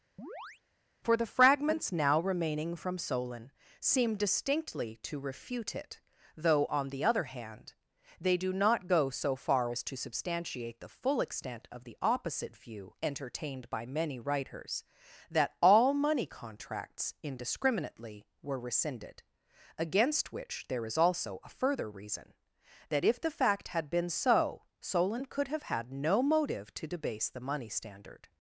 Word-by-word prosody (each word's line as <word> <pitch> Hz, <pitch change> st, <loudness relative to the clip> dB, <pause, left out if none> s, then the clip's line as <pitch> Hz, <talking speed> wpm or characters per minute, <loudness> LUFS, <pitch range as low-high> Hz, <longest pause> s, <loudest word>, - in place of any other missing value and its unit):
For 230 Hz, 0 st, +5 dB
the 230 Hz, -, 0 dB
fragments 285 Hz, +4 st, +6 dB
now 155 Hz, -1 st, +4 dB
remaining 170 Hz, -3 st, -1 dB
from 180 Hz, +1 st, -4 dB
Solon 125 Hz, -4 st, -4 dB, 0.3 s
seem 235 Hz, -5 st, +4 dB
distinctly 205 Hz, -, 0 dB
to 145 Hz, +5 st, -6 dB
refute 215 Hz, -, -5 dB
it, -, -, -9 dB, 0.3 s
though, 155 Hz, -2 st, +4 dB
on 140 Hz, -2 st, -1 dB
the 135 Hz, 0 st, -5 dB
other 225 Hz, -5 st, +4 dB
hand, 120 Hz, -5 st, -11 dB, 0.5 s
they 180 Hz, 0 st, +4 dB
do 185 Hz, +1 st, -2 dB
not 200 Hz, -1 st, +3 dB
go 165 Hz, -7 st, +4 dB
so 135 Hz, +1 st, -1 dB
far 125 Hz, -2 st, +1 dB
as 120 Hz, 0 st, -2 dB
to 135 Hz, -, -5 dB
substantiate 125 Hz, -4 st, -4 dB
the -, -, -13 dB
full 270 Hz, 0 st, 0 dB
extent 125 Hz, -2 st, -4 dB
of 125 Hz, 0 st, -12 dB
the 120 Hz, -, -15 dB
opposite 185 Hz, -, 0 dB
view 105 Hz, -3 st, -13 dB
entertained 140 Hz, -3 st, -5 dB
by 115 Hz, -, -4 dB
many 140 Hz, 0 st, -3 dB
writers 140 Hz, +2 st, -3 dB, 0.4 s
that -, -, +2 dB
all 215 Hz, +9 st, +9 dB
money 285 Hz, -2 st, +2 dB
contracts 110 Hz, -3 st, -7 dB
indiscriminately 125 Hz, -, -2 dB
were 135 Hz, -2 st, -4 dB
rescinded 125 Hz, 0 st, -2 dB, 0.6 s
against 215 Hz, -, +3 dB
which -, -, -7 dB
there 120 Hz, -4 st, -3 dB
is 110 Hz, -, -4 dB
also 165 Hz, -, +2 dB
a -, -, -16 dB
further 260 Hz, -, -1 dB
reason, 105 Hz, 0 st, -7 dB, 0.6 s
that 145 Hz, -2 st, +1 dB
if 240 Hz, -, +4 dB
the 325 Hz, -, 0 dB
fact 245 Hz, -9 st, +1 dB
had 165 Hz, -4 st, -3 dB
been 175 Hz, 0 st, 0 dB
so, 235 Hz, +8 st, +3 dB, 0.2 s
Solon 200 Hz, +9 st, 0 dB
could 280 Hz, +1 st, -2 dB
have 305 Hz, +1 st, -4 dB
had 115 Hz, +3 st, -3 dB
no 160 Hz, -, +2 dB
motive 290 Hz, -, +1 dB
to 160 Hz, -, -6 dB
debase 150 Hz, -10 st, -2 dB
the 125 Hz, -, -11 dB
money 135 Hz, -2 st, -4 dB
standard. 100 Hz, -2 st, -8 dB
155 Hz, 150 wpm, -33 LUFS, -, 0.6 s, all